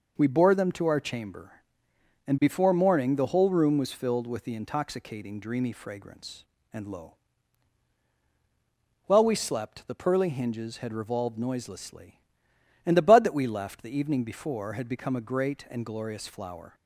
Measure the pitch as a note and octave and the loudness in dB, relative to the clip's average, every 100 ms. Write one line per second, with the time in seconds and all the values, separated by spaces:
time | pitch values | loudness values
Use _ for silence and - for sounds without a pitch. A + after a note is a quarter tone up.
0 | _ - C#3+ C3+ F#3 G3 F#3 - E3 D3 | _ 0 2 6 6 6 0 0 -2 0
1 | - A#2+ G#2 F2 - - _ _ _ _ | -4 -8 -10 -14 -20 -20 _ _ _ _
2 | _ _ - C#3 C#3+ - F#3+ F3+ F#3+ E3+ | _ _ -2 2 2 4 4 6 4 4
3 | B2+ C#3 B2+ F3+ F#3+ F3+ D3+ D3 B2+ - | 2 0 2 4 4 4 4 2 0 -4
4 | B2+ A#2+ A#2 A#2+ - A2+ G#2+ D3 D3 B2+ | -2 -2 -2 -8 -6 -8 -6 -6 -6 -10
5 | - G#2+ G2+ G#2 G#2 B2 B2 A2 - G2+ | -12 -12 -10 -10 -6 -4 -4 -6 -12 -14
6 | F#2+ - - - _ _ _ A2+ G2+ F#2 | -16 -18 -18 -20 _ _ _ -12 -10 -12
7 | D#2+ _ _ _ _ _ _ _ _ _ | -14 _ _ _ _ _ _ _ _ _
8 | _ _ _ _ _ _ _ _ _ _ | _ _ _ _ _ _ _ _ _ _
9 | - G3+ A3+ G#3+ - A#2+ G#2+ - - B2 | 4 6 6 0 -2 -4 -6 -14 -14 -2
10 | F3+ F#3 F#3 C3 A#2+ A2 A2+ - A#2+ A2 | 2 2 2 0 -4 -4 -8 -8 -8 -6
11 | G#2+ A#2+ A#2+ A2+ B2 B2+ A2+ F#2 - E2+ | -4 -4 -4 -4 -4 -6 -8 -14 -16 -18
12 | F2+ _ _ _ _ _ _ _ - E3+ | -20 _ _ _ _ _ _ _ 2 4
13 | D#3 A#3 G#3+ D3 B2+ G#2 G2 - A#2 C#3 | 10 8 8 0 -2 -4 -8 -12 -8 -4
14 | C#3+ C3+ A2+ - D#3+ A#2+ G2+ A2 A#2 B2 | -2 -2 -2 -8 -8 -6 -6 -8 -8 -6
15 | C#3+ B2+ A2 C3 C3+ C#3+ - A#2+ A2+ A2 | -4 -4 -2 -2 -2 -4 -10 -8 -8 -8
16 | A2 G#2+ - - F#2 F2 E2 _ | -8 -10 -12 -10 -10 -10 -16 _